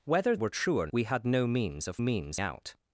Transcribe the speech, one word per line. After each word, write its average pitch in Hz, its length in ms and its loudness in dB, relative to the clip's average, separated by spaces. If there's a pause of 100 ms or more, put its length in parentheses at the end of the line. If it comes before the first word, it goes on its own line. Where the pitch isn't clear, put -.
Whether 190 320 2
were 110 160 0
true 151 300 2
or 80 120 0
we 120 120 2
had 117 200 -2
no 123 220 2
means 107 420 -2
of 92 100 -8
means 104 420 -2
out. 90 360 -8 (180)